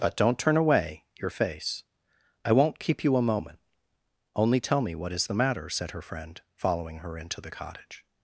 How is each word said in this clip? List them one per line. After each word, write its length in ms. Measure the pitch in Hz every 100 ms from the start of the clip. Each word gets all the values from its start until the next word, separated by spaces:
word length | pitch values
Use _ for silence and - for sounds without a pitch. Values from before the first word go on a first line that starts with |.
"But 160 | 87 -
don't 220 | 107 123
turn 180 | - 156
away 480 | 160 127 80 80 _ -
your 100 | 95
face; 560 | - 101 76 - - _ _ _ _ _ _
I 80 | -
won't 260 | 117 151 -
keep 240 | - 151
you 140 | 147 131
a 60 |
moment; 360 | 120 107 80 - _ _ _ _ _ _ _
only 260 | - 110 127
tell 220 | - 143
me 120 | 110
what 160 | 80 85
is 160 | 87 -
the 60 |
matter," 380 | 101 131 92 78
said 220 | - 85
her 100 | 87
friend, 400 | - 82 78 85 _
following 440 | _ 95 85 82 80
her 200 | 85 82
into 220 | 82 -
the 100 | 82
cottage. 560 | - 78 - - - _ _